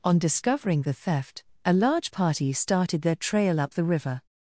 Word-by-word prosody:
On 180 -1 +4
discovering 175 - +1
the 140 0 -2
theft, 140 -1 -5 0.2
a 180 - +3
large 265 - +2
party 150 -7 0
started 180 +3 0
their 165 0 0
trail 195 -5 +1
up 140 0 -3
the 175 - -1
river. 140 -7 -2
170 Hz, 175 wpm, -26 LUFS, 145-190 Hz, 0.2 s, On